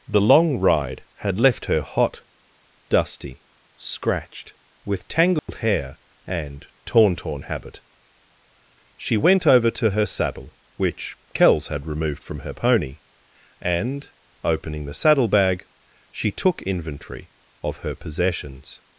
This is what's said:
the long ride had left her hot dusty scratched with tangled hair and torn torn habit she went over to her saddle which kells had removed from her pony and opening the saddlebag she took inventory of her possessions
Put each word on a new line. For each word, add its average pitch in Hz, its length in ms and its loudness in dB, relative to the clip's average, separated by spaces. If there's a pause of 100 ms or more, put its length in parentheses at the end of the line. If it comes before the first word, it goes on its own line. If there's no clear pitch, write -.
the 104 140 2
long 139 380 4
ride 76 440 2 (120)
had 95 240 -4
left 123 260 2
her 82 160 0
hot - 420 -2 (680)
dusty 82 540 -2 (320)
scratched - 800 -4 (280)
with 101 240 -4
tangled 175 480 0
hair 78 440 -2 (260)
and 73 400 -6 (200)
torn 107 300 4
torn 76 280 -8
habit - 380 -10 (1160)
she - 220 -2
went 180 280 4
over 123 260 6
to 107 200 0
her 104 140 2
saddle 69 500 -4 (200)
which - 400 -2 (180)
kells 113 340 4
had 73 180 -6
removed 78 380 -2
from 78 160 -8
her 71 140 -8
pony 92 460 0 (600)
and 110 480 -4 (340)
opening 78 420 -2
the 71 80 -8
saddlebag 101 720 2 (440)
she - 220 -2
took - 320 0
inventory 80 680 -6 (320)
of 76 160 -4
her 76 160 -4
possessions 76 880 -4 (180)